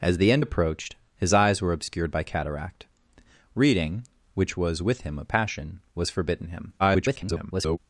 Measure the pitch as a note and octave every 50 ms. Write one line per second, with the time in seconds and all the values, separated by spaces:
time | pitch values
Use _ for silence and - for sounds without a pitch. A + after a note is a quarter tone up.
0 | - F2 F2+ E2+ F#2+ G#2+ B2 D3 D3 - - - E2+ D#2+ D#2 - - - - _
1 | _ _ _ _ G2+ F2 G2 G2+ G#2 G#2 G2+ - G2 F2 E2+ D2+ - - - F2
2 | E2 D#2 - D#2+ D#2+ - - E2+ D2 D2 D2 D2 D2+ F#2 - _ - _ _ _
3 | _ _ _ - _ _ _ _ _ _ _ A2 C3+ D3 A#2+ F2+ D#2+ D#2 F2 A2+
4 | B2 _ _ _ _ _ _ - F#2+ - - F#2 F2 E2+ E2 D#2+ F2 G#2+ B2 -
5 | - D2 D2 C#2+ - - - A2 A2 G2+ - - D#2 D2+ E2+ F2+ _ _ _ E2+
6 | F2 - - G2 E2+ F2 E2+ - - E2+ F2 - - F2+ _ _ F#2+ G2 F#2+ F#2+
7 | - - - - F#2 F#2 F2+ D#2+ - - - F#2+ - - E2 F2 _